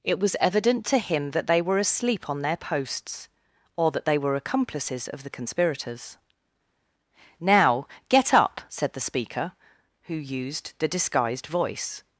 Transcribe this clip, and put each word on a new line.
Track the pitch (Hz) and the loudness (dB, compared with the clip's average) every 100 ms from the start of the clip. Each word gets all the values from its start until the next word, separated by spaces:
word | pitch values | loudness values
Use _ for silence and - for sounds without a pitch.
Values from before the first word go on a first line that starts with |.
It | - 180 | -2 0
was | 196 - | 0 2
evident | 180 202 220 247 - | 2 4 2 2 2
to | 262 | 0
him | - 156 143 | 2 -2 0
that | 151 - | -2 2
they | 170 | 2
were | 170 190 | 4 0
asleep | 202 - 240 214 - | 0 0 0 -2 -4
on | 143 | -4
their | 143 170 | -2 -4
posts, | - 151 135 - - - - _ _ _ _ | -2 -2 -2 -8 -10 -16 -16 _ _ _ _
or | - 165 | 0 0
that | 143 | 2
they | - 147 | 0 2
were | 139 | 2
accomplices | 139 - 262 247 147 - 127 - | -2 0 -2 -2 -4 -6 -6 -8
of | 135 | -10
the | 139 | -12
conspirators. | - 120 - 175 135 - 117 - - _ _ _ _ _ _ _ _ _ _ - _ | -10 -6 0 0 0 -8 -10 -14 -20 _ _ _ _ _ _ _ _ _ _ -20 _
"Now, | 175 202 151 120 143 - _ | 4 6 6 4 -4 -20 _
get | 262 - | 4 6
up," | 226 - - - | 4 4 -2 -16
said | - 143 | -4 -4
the | 135 - | -2 -6
speaker, | 135 110 123 170 _ _ _ _ _ | -4 -4 -4 -6 _ _ _ _ _
who | - 156 | -10 -8
used | 139 131 127 151 - _ | -6 -6 -6 -8 -12 _
the | 156 | -2
disguised | 180 - 139 117 127 - | -2 0 0 0 -4 -4
voice. | 175 127 101 - - _ | -2 -2 -4 -10 -12 _